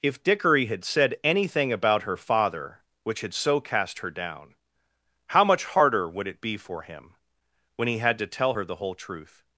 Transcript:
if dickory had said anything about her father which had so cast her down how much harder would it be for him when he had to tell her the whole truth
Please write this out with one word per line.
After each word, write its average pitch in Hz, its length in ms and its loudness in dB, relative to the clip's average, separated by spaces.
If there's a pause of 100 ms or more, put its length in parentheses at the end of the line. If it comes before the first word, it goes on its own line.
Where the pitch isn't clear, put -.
if 139 200 -4
dickory 165 420 4
had 101 180 -6
said 143 400 0
anything 160 480 0
about 107 320 2
her 95 140 -4
father 87 640 -2 (240)
which 110 180 -4
had 98 140 -8
so 147 260 0
cast 104 380 -4
her 95 100 -8
down 78 460 -10 (720)
how 185 160 6
much 196 220 4
harder 117 440 4
would 95 180 -6
it 90 140 -12
be 110 160 -6
for 87 240 -10
him 80 320 -18 (640)
when 117 120 -2
he 117 120 -2
had 117 180 4
to 107 100 -4
tell 131 280 -2
her 101 120 -4
the 87 120 -8
whole 95 180 -6
truth - 480 -14 (160)